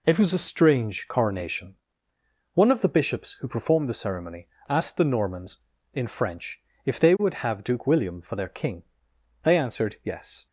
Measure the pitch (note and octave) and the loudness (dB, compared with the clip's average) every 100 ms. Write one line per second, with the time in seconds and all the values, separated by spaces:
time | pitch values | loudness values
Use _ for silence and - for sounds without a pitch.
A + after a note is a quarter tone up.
0 | - E3 F#3+ F3+ - - D#3+ C#3 A2 G2 | 2 4 2 2 0 4 4 6 0 -6
1 | - - A2 G2 F2 - F#2+ _ _ _ | -4 0 0 -2 -4 -6 -8 _ _ _
2 | _ _ _ _ _ - A3 C4 - E3 | _ _ _ _ _ 2 4 4 2 2
3 | C#3 A#2+ - - B2+ A#2+ - D#3+ C#3 A2+ | 2 -2 -6 -8 -6 -6 0 0 2 -2
4 | G#2 F2+ F2 E2+ - _ - D3 - - | -4 -6 -8 -14 -18 _ -4 -2 0 0
5 | D#3 A#2+ G2+ F2+ F2+ - _ _ _ C#3 | 2 2 -2 -4 -10 -12 _ _ _ -6
6 | A#2+ - G2+ E2+ - - _ _ - - | -6 -4 -4 -4 -14 -16 _ _ -6 2
7 | E3 F#3 G2+ - A#2+ G#2 - A#2+ - C#3 | 4 4 0 -2 -4 -4 -2 -2 2 2
8 | G2 F2 - G2+ - - C#3 E2+ _ _ | 0 -6 -8 -6 -6 -6 -6 -6 _ _
9 | _ _ _ _ D#3 F3 B2+ - G#2+ - | _ _ _ _ 0 2 0 -2 -4 -4
10 | G#2+ E2 - - - | -10 -8 -8 -8 -8